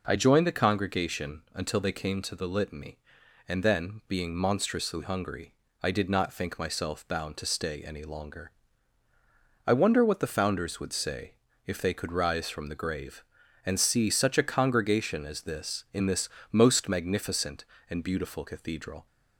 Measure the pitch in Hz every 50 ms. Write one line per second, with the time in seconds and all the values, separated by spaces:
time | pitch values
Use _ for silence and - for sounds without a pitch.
0 | _ - 104 101 - 131 135 156 170 175 - - 117 104 104 98 101 90 - 92
1 | 87 82 - - 76 71 73 80 _ _ _ - 90 - - 104 92 98 90 -
2 | - 95 95 95 95 - 98 87 95 90 92 104 98 - - 73 71 82 - _
3 | _ _ - _ _ - _ _ _ - 90 92 90 110 101 82 85 95 107 107
4 | _ _ 95 90 87 85 85 87 95 95 101 98 - - - 85 - - - 82
5 | 78 - 95 92 87 87 - - - - _ _ _ _ _ _ - 92 95 104
6 | 98 95 98 95 92 - - - 92 85 - - 82 78 - - 87 78 76 -
7 | - _ 90 82 78 76 78 - - - - - - 82 76 73 - 80 78 73
8 | 76 78 76 76 76 73 71 82 85 - _ _ _ _ _ _ _ _ _ _
9 | _ _ _ _ _ _ _ _ _ _ _ _ _ - 123 127 175 214 233 247
10 | 240 220 190 - - - - 110 101 104 101 87 87 80 - - 73 - - -
11 | - 76 69 62 - - _ _ _ _ _ _ _ - 101 - - 92 87 -
12 | - 82 85 90 87 85 82 82 80 - - - 76 73 76 - - 82 78 71
13 | 71 - - - _ _ _ _ - _ _ _ _ 92 95 92 - - - 123
14 | 110 101 - - - 131 - - 139 - - - 131 135 123 117 101 101 104 110
15 | - - - 78 73 76 76 - - - 80 73 - - - - - _ - 98
16 | 98 95 92 - - - - - - _ - 107 117 127 123 - - - 95 90
17 | 85 90 98 104 - - 92 - - 78 71 - - _ - - _ _ 87 87
18 | 82 92 92 90 90 - - 82 78 - 90 - _ 90 82 78 - 73 76 78
19 | - _ _ _ _ _ _